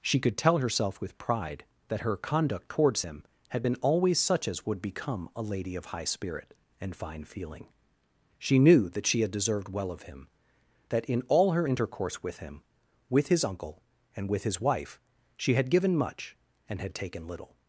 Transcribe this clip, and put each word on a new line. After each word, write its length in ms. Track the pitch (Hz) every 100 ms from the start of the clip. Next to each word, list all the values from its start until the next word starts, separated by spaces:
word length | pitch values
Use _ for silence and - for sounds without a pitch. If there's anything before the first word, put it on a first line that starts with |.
She 180 | - 135
could 180 | 123 107
tell 200 | 160 170
herself 420 | 123 - 101 -
with 180 | 95 -
pride 460 | - 117 80 76 - _ _
that 120 | 107
her 160 | 113 98
conduct 520 | - 156 151 95 _
towards 340 | - 147 107
him 240 | 82 76 - _ _
had 140 | 123
been 160 | 120 123
always 440 | 131 165 185 170
such 260 | - 175 -
as 200 | 87 -
would 160 | 98
become 480 | 98 - - 107 85
a 80 | -
lady 320 | 107 98 92
of 120 | 90 -
high 180 | 87
spirit 500 | 80 - 95 76 - - _ _
and 140 | 98
fine 300 | - 82 78
feeling. 440 | 76 - 80 73 - _ _ _ _ _ _ _
She 200 | - 135
knew 320 | 143 165 90
that 160 | 104 -
she 160 | 117
had 80 | 104
deserved 400 | 101 104 104 101
well 200 | 98 95
of 120 | 85
him, 260 | - 69 - _ _ _ _ _ _
that 160 | 117 -
in 160 | 123 -
all 240 | 156 196
her 140 | 170
intercourse 580 | 156 123 110 - 90 -
with 160 | 92 -
him, 240 | 76 73 _ _ _ _ _
with 200 | 131 -
his 160 | 175
uncle, 380 | 120 92 78 - _ _ _ -
and 120 | 98
with 140 | 98
his 180 | 113 92
wife, 380 | 127 110 - - _ _ _ -
she 180 | -
had 160 | 120 127
given 240 | 175 190
much 420 | 170 101 - - _ _ _ _
and 120 | 101
had 140 | 98
taken 320 | - 92 - 82
little. 280 | 85 76 _